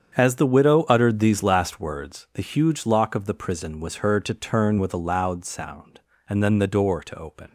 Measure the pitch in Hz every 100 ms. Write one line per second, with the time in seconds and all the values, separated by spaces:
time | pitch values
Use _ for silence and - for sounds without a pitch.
0 | _ - 127 127 143 127 143 151 - 120
1 | 120 110 110 101 98 92 87 - 78 71
2 | 71 - - - - 147 160 151 113 110
3 | 110 107 101 - - 90 78 78 80 -
4 | 104 104 - 107 - 113 107 104 95 90
5 | 85 90 92 90 - - 73 73 - -
6 | _ _ _ 101 104 107 98 101 98 82
7 | - - 80 - -